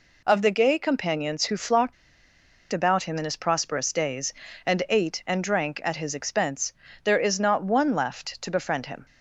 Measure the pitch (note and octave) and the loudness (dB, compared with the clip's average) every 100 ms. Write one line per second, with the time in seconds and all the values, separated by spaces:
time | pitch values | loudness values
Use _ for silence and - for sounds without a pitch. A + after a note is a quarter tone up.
0 | _ _ - G3+ G#3 G3+ A#3+ D#4 - C#4 | _ _ 2 4 4 4 4 4 2 0
1 | F3+ D#3 D3+ D3+ - G3+ - A#3 B3 _ | 0 -2 -2 -2 -2 -4 2 2 2 _
2 | _ _ _ _ _ _ _ F#3 F3+ F#3+ | _ _ _ _ _ _ _ 0 2 2
3 | E3+ D#3+ D#3 - F3 E3 - C#3+ B2+ - | 0 -4 -4 -4 -2 -2 -2 -4 -2 -2
4 | D3+ C3 C#3 - - - - F#3 - A3 | -4 -4 -8 -10 -20 -6 -2 -2 2 2
5 | E3 - - F#3 F#3 G3+ D3+ D3 - D#3 | 2 -4 -4 -2 0 0 -2 -4 -6 -4
6 | D#3 C#3 - G#3+ D#3+ C3+ - _ - - | -6 -6 -4 0 0 -2 -8 _ -20 -4
7 | - G#3 G#3 F#3+ G#3 G#3 F#3+ A#3+ D4+ F3+ | 0 2 2 2 2 2 2 2 2 0
8 | B2+ - - - - F3 - D3 C3 A2 | -2 -4 -14 -10 -4 -4 -2 -4 -4 -14
9 | - _ | -16 _